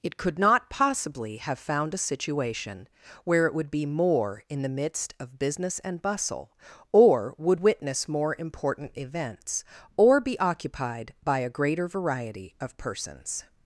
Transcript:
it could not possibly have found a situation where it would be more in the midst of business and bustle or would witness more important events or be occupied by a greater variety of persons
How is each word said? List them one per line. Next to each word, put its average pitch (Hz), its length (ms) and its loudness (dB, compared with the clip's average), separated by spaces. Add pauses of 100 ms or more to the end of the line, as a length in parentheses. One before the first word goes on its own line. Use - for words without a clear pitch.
it - 140 -6
could 165 220 -2
not 220 300 4
possibly 135 680 -2
have 135 220 -6
found 151 340 -2
a 190 60 -6
situation 120 880 -4 (380)
where 170 220 4
it 135 60 0
would 151 160 -2
be 151 160 -2
more 143 640 2
in 143 120 -4
the 135 80 -2
midst 139 500 -4
of 131 180 -12
business 160 420 -4
and 180 220 -8
bustle - 540 -6 (380)
or 147 440 8
would 170 240 2
witness 160 480 0
more 151 320 -2
important 147 560 -4
events 135 680 -8 (320)
or 254 240 8
be 247 180 -4
occupied 131 760 -4 (100)
by 139 140 2
a 123 100 -2
greater 151 380 0
variety 123 720 -6
of - 160 -10
persons - 680 -10 (200)